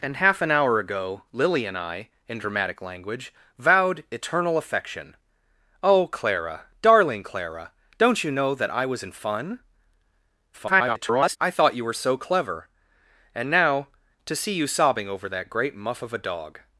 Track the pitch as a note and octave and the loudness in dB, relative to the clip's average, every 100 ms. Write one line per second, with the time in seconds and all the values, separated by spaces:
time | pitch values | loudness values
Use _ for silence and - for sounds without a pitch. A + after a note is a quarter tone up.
0 | C#3 C#3 F#3+ F#3+ D#3+ D3 C#3 A2 G2 G2 | -8 2 2 4 2 4 4 2 0 -4
1 | F#2+ G2 _ A#2 E3 D#3+ G#2 F#2 E2+ F2 | -4 -8 _ 0 2 2 -2 -6 -6 -8
2 | A2+ _ - A#2 G#2 G2+ F#2 F2 F#2 F2+ | -12 _ -12 -8 -2 -2 -2 -4 -12 -10
3 | F#2 B2 B2+ _ _ - C3+ F#3 F#3 D#3+ | -10 -10 -10 _ _ -2 4 4 4 -2
4 | - A#2+ - E3+ F3 D#3+ - G#2 - - | -8 -10 -4 -2 0 -2 -2 -6 -4 -12
5 | D2 - _ _ _ _ _ _ F#3+ F#3+ | -14 -20 _ _ _ _ _ _ 4 4
6 | F3 - A2 F#2 E2 D#2+ - _ A3 A3+ | 2 -2 -2 0 -4 -10 -16 _ 6 8
7 | E3+ G#2+ F#2 G2 E2+ D#2+ E2+ _ _ _ | 6 0 -6 -6 -6 -10 -14 _ _ _
8 | A#3 A3+ E3 C#3 C3+ C3+ G#2+ A2 C3 B2 | 2 2 -2 0 0 0 -2 -2 -2 -4
9 | G2 - G#2+ G#2+ D#3 B3 _ _ _ _ | -8 -8 -4 -4 -6 -12 _ _ _ _
10 | _ _ _ _ _ - G#2+ F#3+ - A2+ | _ _ _ _ _ -12 2 2 2 -2
11 | - A#2+ D#4 - F3+ - D3+ A#2+ A#2 A2+ | 0 2 2 2 -2 4 2 2 -6 -2
12 | C3+ C3 - F3+ B2 E2 - _ _ _ | -2 -2 0 -2 0 -8 -12 _ _ _
13 | _ _ _ - B2+ E3+ E3 C#3 C#3 _ | _ _ _ -8 0 2 2 0 -4 _
14 | _ _ - D#3 - F#3 C#3+ - D3+ A#2 | _ _ -8 -6 -4 -2 -2 2 2 2
15 | G2 G2 G2+ F#2 F#2 A2+ C#3 G2 G#2+ B2 | -4 -6 -6 -8 -6 -4 -4 -4 -8 -8
16 | A#2 A2+ G2+ E2+ D2+ - _ | -8 -8 -6 -8 -10 -16 _